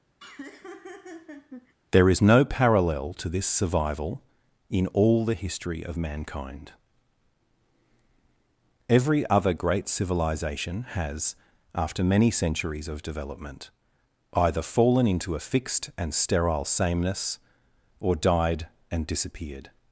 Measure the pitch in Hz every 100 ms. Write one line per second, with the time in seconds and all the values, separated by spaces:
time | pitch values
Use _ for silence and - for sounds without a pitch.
0 | _ _ - - 277 - 349 392 370 381
1 | 370 330 - 285 _ 247 _ _ _ 95
2 | 92 90 101 120 143 - 123 107 87 73
3 | 71 - 87 90 - - 92 85 76 73
4 | 76 127 _ _ _ _ _ 92 92 101
5 | 110 113 113 113 92 - 90 80 82 80
6 | 80 76 76 76 67 71 73 - _ _
7 | _ _ _ _ _ _ _ _ _ _
8 | _ _ _ _ _ _ _ _ - 120
9 | 131 151 - 101 95 82 87 95 - -
10 | 90 90 80 78 80 73 - 92 123 92
11 | 76 76 - - _ _ _ - 78 -
12 | 92 101 117 - 85 80 82 76 78 76
13 | 85 76 69 67 69 65 - _ _ _
14 | _ _ _ - 85 82 - - 120 123
15 | 120 90 90 76 - 131 - - - -
16 | 82 - - 92 85 76 69 - 90 87
17 | 90 95 - - _ _ _ _ _ _
18 | 95 82 95 85 82 80 80 _ _ 82
19 | 78 80 73 - 78 67 - _ _